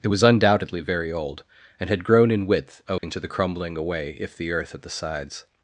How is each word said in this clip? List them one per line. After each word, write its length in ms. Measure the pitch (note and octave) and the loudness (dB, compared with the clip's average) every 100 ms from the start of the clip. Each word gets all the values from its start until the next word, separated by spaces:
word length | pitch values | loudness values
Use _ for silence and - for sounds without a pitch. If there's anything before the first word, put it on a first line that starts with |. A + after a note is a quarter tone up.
It 60 | G#2+ | 0
was 160 | G2+ | 6
undoubtedly 560 | A#2 A#2 G#2 G2+ F2 F2 | 6 8 6 4 0 -8
very 320 | D#2+ F2 E2 | -4 -4 -4
old 320 | E2 D2 C#2+ - _ _ _ | -6 -6 -10 -18 _ _ _
and 100 | F#2 | -2
had 160 | G2+ F#2 | -2 4
grown 260 | A2+ A#2 | 6 6
in 140 | A2 F#2+ | 2 2
width 360 | F#2 - - - | 0 0 -20 -8
owing 220 | F#2 E2 | -6 -6
to 100 | F#2 | -8
the 80 | E2 | -6
crumbling 500 | - F#2 F2 E2+ D#2+ | -2 -2 -2 -6 -6
away 380 | E2 E2+ D2 - | -4 -4 -6 -8
if 160 | - - | -12 -8
the 160 | E2 | -4
earth 220 | E2 D2+ | -4 -6
at 80 | C#2+ | -14
the 80 | E2+ | -12
sides. 540 | - D#2+ D2+ C#2+ - _ _ | -10 -6 -8 -10 -14 _ _